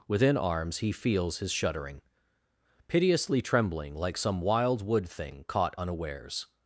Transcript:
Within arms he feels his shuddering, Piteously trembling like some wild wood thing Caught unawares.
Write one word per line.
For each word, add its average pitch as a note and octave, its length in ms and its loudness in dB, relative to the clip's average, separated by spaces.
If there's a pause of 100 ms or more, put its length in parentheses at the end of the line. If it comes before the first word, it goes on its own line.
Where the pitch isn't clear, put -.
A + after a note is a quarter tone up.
Within B2+ 300 6
arms E2+ 420 0
he G#2+ 120 0
feels F#2 480 0
his F#2+ 120 -4
shuddering, D2 500 -4 (880)
Piteously E3+ 520 4
trembling D#2+ 540 0
like E2+ 220 -2
some F#2+ 240 0
wild A#2 400 2
wood G2+ 260 0
thing C#2 400 -10
Caught F#2 280 0
unawares. E2 720 -6 (180)